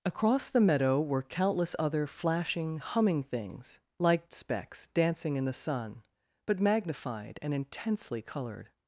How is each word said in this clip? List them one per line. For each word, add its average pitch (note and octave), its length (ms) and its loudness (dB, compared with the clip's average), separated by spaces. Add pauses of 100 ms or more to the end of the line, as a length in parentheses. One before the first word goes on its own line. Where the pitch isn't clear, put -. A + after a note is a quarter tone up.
Across A3 460 2
the B3 100 4
meadow C#3 400 6
were C#3+ 220 0
countless F3 560 0
other D3+ 300 0
flashing, D#3+ 720 -2
humming F#3+ 420 2
things, A#2 580 -8 (200)
like E3+ 340 2
specks - 640 -8
dancing E3 420 2
in C3+ 80 0
the C3 80 -2
sun, A#2 480 -6 (460)
but G3 120 0
magnified E3 840 -2
and D3 100 -2
intensely C#3 720 -4
colored. A2 480 -8 (160)